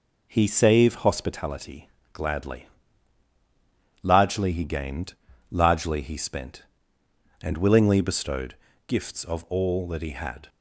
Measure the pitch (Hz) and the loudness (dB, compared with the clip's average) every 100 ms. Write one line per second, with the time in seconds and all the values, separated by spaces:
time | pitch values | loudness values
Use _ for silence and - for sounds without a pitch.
0 | _ _ _ 117 104 - 113 113 120 - | _ _ _ 0 2 4 6 6 6 4
1 | 107 - 87 - 76 69 - 71 - _ | 0 0 -6 -6 -8 -8 -12 -18 -20 _
2 | _ - 78 73 67 62 - _ _ _ | _ -8 -6 -6 -8 -14 -16 _ _ _
3 | _ _ _ _ _ _ _ _ _ _ | _ _ _ _ _ _ _ _ _ _
4 | 90 92 98 - 95 82 78 76 67 69 | 4 4 4 0 -2 -2 -4 -6 -6 -8
5 | 92 _ _ - _ 87 85 82 82 76 | -10 _ _ -20 _ 2 4 4 -2 -4
6 | 76 76 - 71 65 - _ _ _ _ | -6 -10 -8 -10 -12 -18 _ _ _ _
7 | _ _ _ _ 82 82 98 110 104 98 | _ _ _ _ -8 0 4 6 6 4
8 | 90 - - 67 64 - _ _ - 117 | 0 -4 -6 -6 -8 -14 _ _ -6 -6
9 | - - - 85 - 92 92 90 87 82 | -4 -14 -8 -8 -4 -4 -2 -2 -4 -8
10 | 80 73 78 64 - _ | -8 -8 -10 -12 -20 _